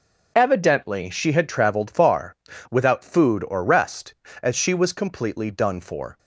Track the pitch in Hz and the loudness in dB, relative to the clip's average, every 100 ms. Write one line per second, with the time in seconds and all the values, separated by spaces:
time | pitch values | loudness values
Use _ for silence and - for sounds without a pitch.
0 | _ _ _ 233 254 254 170 143 - 101 | _ _ _ 2 4 4 4 2 0 -6
1 | 90 - 160 151 165 - 107 104 104 - | -6 -4 0 0 -2 0 0 0 -4 2
2 | 160 82 87 _ _ - - 123 127 120 | 2 2 -6 _ _ -20 -4 0 2 0
3 | - 170 139 104 - 95 95 165 - - | 0 2 2 2 -2 -4 2 2 0 -8
4 | - _ - - 127 123 - 180 180 - | -18 _ -20 -6 -4 -2 -2 0 -2 -2
5 | 196 - 113 - 110 95 107 90 - 78 | -8 -4 -6 -4 -8 -2 -2 -2 -8 -10
6 | 64 - | -10 -12